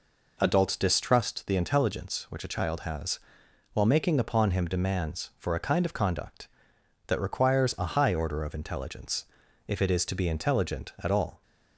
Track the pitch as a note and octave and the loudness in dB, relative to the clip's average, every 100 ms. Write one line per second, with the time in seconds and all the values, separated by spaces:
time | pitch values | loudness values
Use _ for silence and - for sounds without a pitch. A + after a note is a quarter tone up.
0 | _ _ _ _ F#2+ G2 F#2+ - F#2 - | _ _ _ _ 2 4 2 2 0 0
1 | - B2 - - - F#2 F2 C#3+ A#2+ - | 4 2 2 -8 -2 0 2 2 2 -2
2 | F2+ - - - - - E2+ E2 E2 D2+ | -8 -10 -8 -10 -8 -4 -2 -2 -4 -6
3 | - - - - _ _ _ - G#2 D3+ | -6 -8 -12 -20 _ _ _ 2 4 4
4 | F3 D3 A2+ A2+ G#2+ F#2 F2 F2+ F#2+ F#2+ | 2 0 2 2 2 2 0 0 0 0
5 | D#2+ E2+ - _ - E2 - E3 F3 - | -2 -6 -12 _ -4 -2 0 0 0 0
6 | G2+ E2+ - _ - _ _ _ _ _ | 0 0 -6 _ -20 _ _ _ _ _
7 | - F2+ G2 - C3 C3+ C3 - E2+ - | -4 -2 -2 0 2 4 2 0 -2 2
8 | C3+ E2 D#2+ D2+ D2+ D#2 - D#2 C#2 - | 2 2 0 -2 -4 -6 -6 -6 -6 -10
9 | - - - _ _ _ - G#2 F#2 F2+ | -8 -8 -8 _ _ _ -6 0 2 2
10 | - F#2 F2+ D#2+ - B2 F#2 - - - | 0 0 0 0 0 0 0 -4 -8 -8
11 | F2+ G2+ E2 - _ _ _ | 0 0 0 -6 _ _ _